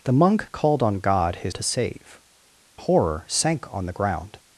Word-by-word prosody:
The 130 - +1
Monk 180 +10 +4
called 150 -3 +1
on 105 -5 +1
God 95 -2 +1
his 95 -1 -7
to - - -9
save, - - -3 0.5
Horror, 80 +1 +1
sank 155 -3 0
on 100 -2 -6
the 90 - -7
ground. 100 -5 -4
100 Hz, 170 wpm, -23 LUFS, 90-150 Hz, 0.5 s, Monk